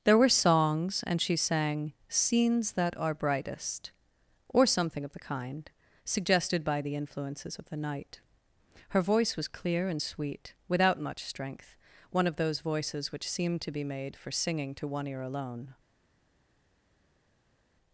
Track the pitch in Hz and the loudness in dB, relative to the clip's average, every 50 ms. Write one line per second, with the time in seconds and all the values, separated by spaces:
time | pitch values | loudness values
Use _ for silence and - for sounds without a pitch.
0 | _ 214 214 226 254 254 - - - 180 165 160 156 156 156 160 165 185 196 - | _ 8 8 8 8 6 4 6 6 6 6 8 6 4 2 0 -2 -2 -4 -6
1 | - - 170 165 - - 175 165 - - 165 156 151 151 147 151 151 156 - _ | -4 -2 -2 -2 0 0 0 0 0 0 0 0 0 0 -2 -2 -4 -6 -8 _
2 | - _ - - - - 233 233 233 233 233 233 220 214 - - 175 175 - - | -14 _ -2 0 0 2 4 4 4 4 2 2 0 0 0 0 0 0 0 -2
3 | 160 160 151 - - 147 139 135 - - 139 - - - - - - - _ _ | -2 -2 -2 0 0 0 0 0 -2 -6 -10 -8 -8 -8 -8 -8 -12 -16 _ _
4 | _ _ _ _ _ _ _ _ _ - - 226 262 - - 185 175 160 - 151 | _ _ _ _ _ _ _ _ _ 0 4 6 6 6 4 0 0 -2 -2 -6
5 | 143 143 - - - - 147 131 123 127 139 156 151 - _ _ _ _ _ _ | -8 -8 -12 -14 -8 -6 -6 -6 -6 -8 -10 -10 -12 -16 _ _ _ _ _ _
6 | _ - - 208 175 202 190 175 170 - - 170 151 151 147 147 143 143 143 147 | _ -4 -4 -2 2 4 2 2 4 0 -2 0 0 0 -2 0 -2 -4 -4 -4
7 | 147 - - - 143 139 143 - - - - - - - 165 151 151 151 143 139 | -6 -6 -6 -8 -6 -6 -8 -10 -10 -12 -12 -12 -12 -10 -8 -6 -4 -4 -6 -6
8 | - _ - - _ _ _ _ _ _ _ _ _ _ _ - - _ - 196 | -10 _ -18 -20 _ _ _ _ _ _ _ _ _ _ _ -20 -16 _ 2 2
9 | 175 190 214 226 233 220 - - 151 - - - - 175 170 170 185 190 165 147 | 4 4 4 4 4 2 -2 -4 -6 -8 -10 -4 -2 0 0 0 0 0 -2 -4
10 | - - - - 151 143 - - _ - - _ _ - 180 175 185 190 180 - | -4 -6 -6 -6 -6 -6 -6 -8 _ -20 -20 _ _ 0 2 4 6 4 4 2
11 | 151 139 - - - - - - 135 135 131 - - - - _ _ - - - | -4 -6 -6 -8 -10 -12 -8 -8 -8 -8 -8 -12 -16 -20 -20 _ _ -20 -20 -20
12 | - _ - 180 180 180 151 - 165 160 151 147 - 160 156 156 147 - - 147 | -20 _ 0 2 2 2 2 2 0 0 0 -2 -2 -2 -2 -2 -2 -4 -6 -6
13 | 143 - - 139 - - - - 175 170 170 165 - - 143 147 143 143 135 135 | -6 -6 -8 -8 -6 -6 -4 -2 0 0 0 -2 -4 -4 -4 -4 -4 -4 -4 -6
14 | 135 139 - - - 143 139 - - 175 165 156 143 135 139 - - 143 139 143 | -6 -8 -10 -10 -10 -6 -4 -2 -2 -2 -2 -2 -4 -6 -6 -6 -6 -4 -4 -4
15 | 143 143 135 131 131 127 135 143 135 127 120 120 127 131 131 _ _ _ _ _ | -4 -4 -6 -6 -6 -4 -4 -4 -6 -6 -8 -10 -10 -12 -16 _ _ _ _ _
16 | _ _ _ _ _ _ _ _ _ _ _ _ _ _ _ _ _ _ _ _ | _ _ _ _ _ _ _ _ _ _ _ _ _ _ _ _ _ _ _ _
17 | _ _ _ _ _ _ _ _ _ _ _ _ _ _ _ _ _ _ | _ _ _ _ _ _ _ _ _ _ _ _ _ _ _ _ _ _